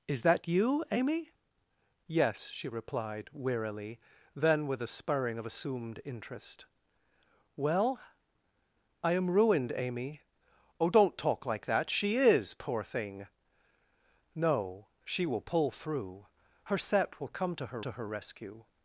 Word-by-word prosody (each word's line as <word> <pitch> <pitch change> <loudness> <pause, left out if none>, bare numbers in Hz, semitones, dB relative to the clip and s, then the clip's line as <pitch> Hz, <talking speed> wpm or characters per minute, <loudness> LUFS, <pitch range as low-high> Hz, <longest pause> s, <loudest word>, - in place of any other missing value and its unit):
Is 140 -5 -2
that 170 +1 +5
you, 230 - +3
Amy?'' 310 +7 +1 0.8
Yes,' 415 - +1
she 180 - -6
replied, 110 -3 -6
wearily, 115 -5 -4 0.4
then 150 +1 +4
with 135 -3 -3
a 120 - -3
spurring 125 -3 -1
of 115 - -7
assumed 115 -1 -6
interest,' 120 -7 -10 0.9
Well?' 190 - +2 1.0
I 170 0 +4
am 180 0 +1
ruined, 190 - +5
Amy.' 125 +4 -4 0.6
'Oh, 165 +1 +4
don't 205 -1 +7
talk - - 0
like - - -3
that! - - +2
She 205 +2 +2
is, 240 - +6
poor - - -4
thing!' 100 -1 -6 1.1
'No, 110 - 0 0.2
she 180 -2 0
will - - -1
pull 160 -5 +1
through. 105 - -6 0.4
Her 200 - 0
set 200 -3 +1
will - - -4
come 185 -2 -3
to 135 - -5
her 115 -3 -8
to - - -5
her 115 -4 -8
rescue. 105 +2 -9
140 Hz, 135 wpm, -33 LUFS, 115-180 Hz, 1.1 s, don't